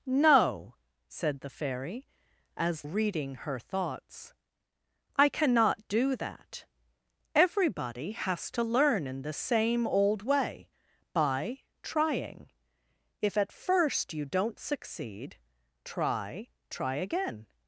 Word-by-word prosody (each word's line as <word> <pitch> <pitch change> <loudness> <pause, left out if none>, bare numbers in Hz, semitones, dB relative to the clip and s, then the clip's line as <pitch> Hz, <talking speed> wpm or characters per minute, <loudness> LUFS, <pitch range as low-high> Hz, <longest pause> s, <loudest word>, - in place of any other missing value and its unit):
"No," 280 +2 +5 0.3
said 150 -6 -3
the 140 - -8
fairy, 140 - -5 0.5
as 165 -2 -1
reading 155 -4 -2
her 135 0 -5
thoughts, 190 - -6 0.8
"I 285 +1 +7
cannot 235 -7 +3
do 255 +5 +2
that. - - -9 0.7
Everybody 295 - +2
has 185 -6 -3
to 235 - 0
learn 235 - +3
in 130 +1 -6
the 150 +3 -5
same 230 - +1
old 200 0 +2
way, 280 +3 0 0.4
by, 155 - 0 0.2
trying,' 310 0 -2 0.7
If 210 0 0
at 200 -1 +1
first 345 - +1
you 150 -1 -3
don't 190 +9 -1
succeed, 115 - -7 0.5
Try, - - -3 0.2
try 130 0 -3
again.' 180 - -3
210 Hz, 110 wpm, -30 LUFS, -, 0.8 s, I